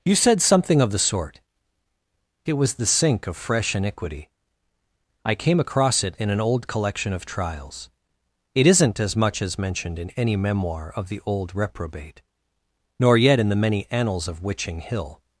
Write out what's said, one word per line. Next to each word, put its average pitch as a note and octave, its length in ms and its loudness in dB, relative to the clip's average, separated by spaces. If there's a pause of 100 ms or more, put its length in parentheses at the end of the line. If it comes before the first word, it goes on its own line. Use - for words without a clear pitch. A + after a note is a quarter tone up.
"You G3 120 4
said A3+ 260 4
something F3+ 400 4
of A2+ 100 2
the G2+ 60 -2
sort." F2 440 -2 (1000)
"It D#3+ 100 -2
was C#3 200 2
the A#2 140 -2
sink C#3 400 2
of F2+ 100 -8
fresh - 380 -2
iniquity. F2+ 540 -6 (960)
I A2 120 0
came F3 240 2
across - 440 2
it F#2 140 -6
in G#2 140 -2
an G2+ 100 0
old A#2 240 0
collection G2+ 480 -4
of F2+ 100 -6
trials; D#2 680 -8 (640)
it C3 100 4
isn't E3+ 340 6
as G#2+ 160 -2
much A2 280 0
as F#2 160 -4
mentioned F2+ 400 -6
in E2+ 120 -10
any A#2 240 -2
memoir F#2+ 600 -2
of F#2+ 140 -6
the G2+ 180 -8
old G2 260 -4
reprobate, E2 720 -8 (760)
nor B2 160 6
yet B2+ 240 6
in G#2 100 2
the G2+ 60 0
many G#2 360 0
annals A2 360 -2
of E2+ 140 -10
Witching F2+ 380 -6
Hill. D#2+ 420 -8 (180)